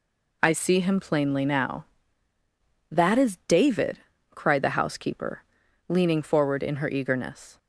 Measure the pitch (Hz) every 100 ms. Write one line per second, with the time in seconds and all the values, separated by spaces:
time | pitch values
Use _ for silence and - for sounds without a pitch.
0 | _ _ _ _ 160 160 - 185 180 196
1 | - 156 143 139 139 139 127 - - _
2 | _ _ _ _ _ _ _ _ _ 156
3 | 170 233 262 180 - - 294 202 - -
4 | _ _ _ - 160 143 135 - - -
5 | - - - - _ _ _ _ - 175
6 | 175 156 - 156 143 139 143 143 151 139
7 | 131 127 76 - - -